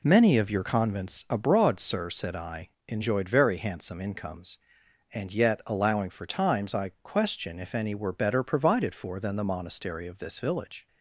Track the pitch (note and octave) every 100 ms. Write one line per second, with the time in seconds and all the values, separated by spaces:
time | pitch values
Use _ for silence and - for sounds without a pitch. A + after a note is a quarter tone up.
0 | C#3+ G#3 A3+ B2 G2 G2+ - A#2+ A2+ G2
1 | F#2 - - A2+ C3 G#3 F#3+ G2 - G2
2 | F2 - F2+ F2 E2+ E2 F2 _ - A2
3 | A2 G2+ F#2 B2+ C3 F2+ A2 E2+ - F2+
4 | G2 G2+ E2+ D#2 F2+ - _ _ _ _
5 | _ A2 G2 G#2 A#2 G#2+ - G2+ G#2 G#2+
6 | F#2+ - F2 - F#3+ G#2+ G2+ G2+ F#2+ _
7 | - G#3 G#3+ - F#2 E2+ F#2 A#2 G#2+ G2+
8 | G2+ F#2 G#2 B2+ B2+ C#3+ D#3+ A#3 B2+ -
9 | G2+ F#2 G#2 G2+ G2+ F2+ E2+ - F#2 E2
10 | F2 F2+ E2 - C3 E3+ - - _ _